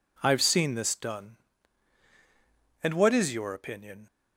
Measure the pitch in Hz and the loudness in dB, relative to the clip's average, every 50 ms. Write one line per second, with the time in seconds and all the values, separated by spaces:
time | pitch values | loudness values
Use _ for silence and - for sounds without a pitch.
0 | _ _ _ _ - 135 139 127 - - - 185 160 147 123 113 110 - - _ | _ _ _ _ 2 2 2 4 2 2 2 2 0 0 -2 -4 -4 -4 -4 _
1 | - 117 107 104 98 107 117 _ _ _ _ _ _ _ _ _ _ _ _ _ | -6 -8 -8 -8 -12 -18 -20 _ _ _ _ _ _ _ _ _ _ _ _ _
2 | _ _ _ _ _ _ _ _ _ _ _ _ _ _ _ _ - 160 160 170 | _ _ _ _ _ _ _ _ _ _ _ _ _ _ _ _ -4 -2 4 4
3 | 202 220 247 247 196 143 120 113 104 101 95 95 - - 113 101 101 104 98 101 | 4 6 6 4 2 0 -2 -4 -6 -6 -8 -8 -10 -12 -12 -12 -14 -18 -18 -18
4 | 107 _ _ _ _ _ _ | -20 _ _ _ _ _ _